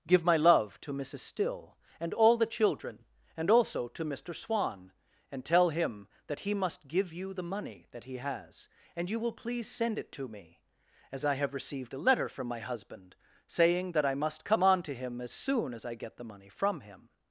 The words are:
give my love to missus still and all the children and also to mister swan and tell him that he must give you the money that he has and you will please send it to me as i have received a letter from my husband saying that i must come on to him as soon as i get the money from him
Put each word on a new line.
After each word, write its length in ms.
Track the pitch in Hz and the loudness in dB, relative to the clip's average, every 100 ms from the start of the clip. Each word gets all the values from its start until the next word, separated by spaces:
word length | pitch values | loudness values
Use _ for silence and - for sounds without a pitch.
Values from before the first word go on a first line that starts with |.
| - | 4
give 160 | 175 | 4
my 120 | 160 | 6
love 440 | 165 160 147 107 - | 6 8 8 4 -8
to 120 | - | -8
missus 280 | 139 135 131 | -4 -4 0
still 560 | - - 180 92 82 _ _ - | -2 0 -4 -4 -12 _ _ -8
and 140 | 165 | -6
all 200 | 202 226 | 4 6
the 120 | 233 226 | 6 0
children 580 | - 214 147 123 110 _ _ _ - | 2 2 2 -6 -10 _ _ _ -4
and 140 | 165 | 4
also 360 | 233 208 139 120 | 6 4 -2 -4
to 160 | - | -4
mister 300 | 156 139 - | -4 -4 -4
swan 580 | 165 - 220 151 98 95 _ _ _ _ | -4 -2 0 -2 -4 -18 _ _ _ _
and 140 | 135 | -8
tell 240 | - 170 180 | 2 4 4
him 380 | 151 151 104 101 _ | 2 -2 -4 -16 _
that 140 | - 143 | -8 -6
he 160 | 202 | -4
must 320 | 208 185 - 135 | -2 -2 -4 -2
give 260 | 165 185 | -2 -2
you 200 | 165 190 | -6 -8
the 100 | 180 | -6
money 420 | 170 202 151 98 _ | -6 -6 -8 -12 _
that 140 | 120 | -14
he 120 | 127 127 | -10 -6
has 500 | 139 117 87 - - _ _ | -6 -6 -8 -14 -14 _ _
and 140 | - 175 | -6 -4
you 100 | 220 | -2
will 120 | 233 | -4
please 360 | - - 240 226 | -4 -6 -4 -2
send 320 | - 233 190 | 0 0 -2
it 120 | - | -6
to 140 | - 131 | -8 -8
me 340 | 104 82 _ _ _ _ _ _ | -10 -16 _ _ _ _ _ _
as 120 | 139 | -2
i 120 | 147 | 0
have 180 | 135 139 | 0 -2
received 400 | 135 - 139 123 | 0 -2 -2 -6
a 60 | 135 | -2
letter 280 | 202 220 127 | 2 2 0
from 200 | - 123 | -4 -6
my 120 | 117 | -6
husband 560 | 110 120 - 107 92 - _ _ | -6 -6 -8 -14 -16 -20 _ _
saying 460 | _ - 170 175 185 | _ 4 4 4 0
that 140 | 156 | 0
i 100 | 143 | 0
must 300 | 135 151 - | 0 -2 -2
come 180 | - 202 | 0 4
on 180 | 190 185 | 4 4
to 100 | 175 | 0
him 260 | 123 127 123 | -6 -6 -6
as 120 | 123 | -2
soon 420 | - - 269 143 | 0 2 0 -2
as 120 | 117 | -4
i 80 | 120 | -8
get 220 | 117 113 | -8 -10
the 80 | - | -10
money 240 | 120 101 98 | -14 -14 -18
from 340 | - 202 170 | -2 -2 -2
him 300 | 104 95 - _ _ | -10 -18 -20 _ _